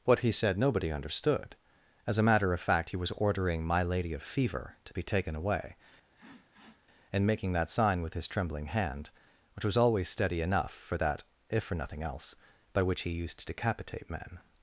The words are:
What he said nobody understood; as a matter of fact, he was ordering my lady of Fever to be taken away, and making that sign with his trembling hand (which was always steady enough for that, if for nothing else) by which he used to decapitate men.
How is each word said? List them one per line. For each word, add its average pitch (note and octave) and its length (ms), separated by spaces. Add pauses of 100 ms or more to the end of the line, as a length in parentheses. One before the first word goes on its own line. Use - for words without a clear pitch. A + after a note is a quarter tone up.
What B2 160
he A#2+ 120
said G2 260
nobody G2+ 340
understood; D2+ 640 (520)
as G#2 100
a A2 60
matter G#2 300
of F2 80
fact, E2+ 280
he - 80
was F2 140
ordering F#2 520
my E2+ 200
lady F2 300
of D2 100
Fever - 600
to - 80
be F2+ 100
taken F#2 320
away, F2 400 (1400)
and G2 140
making G2+ 260
that E2 160
sign G2+ 320
with D#2+ 140
his E2+ 120
trembling D#2 380
hand D2+ 460 (440)
(which - 100
was G#2 120
always A2+ 320
steady F2 320
enough E2 320
for - 240
that, D2+ 280 (260)
if A2 120
for - 120
nothing D2 260
else) - 340 (380)
by G2 80
which F#2 220
he F2 80
used E2+ 280
to - 60
decapitate - 640
men. - 300 (240)